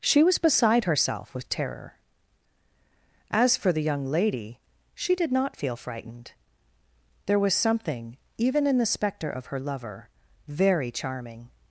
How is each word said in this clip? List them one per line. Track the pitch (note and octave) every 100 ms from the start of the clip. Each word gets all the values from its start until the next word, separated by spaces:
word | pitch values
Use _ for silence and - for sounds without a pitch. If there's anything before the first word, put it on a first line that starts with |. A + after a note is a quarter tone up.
She | - C#4+
was | E4 F4+
beside | E4 - A3+ A#3
herself | G3+ D3+ - A2 -
with | B2+ -
terror. | - C3 A2+ G2+ _ _ _ _ _ _ _ _ _ _ _ _ _ _
As | G#3+ B3
for | - F#3+
the | D#3
young | D3+ C#3+
lady, | C3+ D#3 G#3+ C3 G#2+ A#2 _ _ _
she | - -
did | F4+ D#4+
not | B3+ C4+
feel | - C3+
frightened. | A#2+ - A#2 - A#2+ A#2 _ _ _ _ _ _ _ _ _ -
There | G3+
was | G3
something, | - A3+ A3+ - B2 A#2 B2 _ -
even | A#3+ C#4
in | C#4+ B3+
the | A3+
spectre | - G#3 - D#3
of | C3 -
her | C#3
lover, | C#3 C3+ A#2+ G2+ - _ _ _ -
very | D3 G3 F3 B2
charming. | - C3+ C3 A#2+ A2+ A#2+ _ _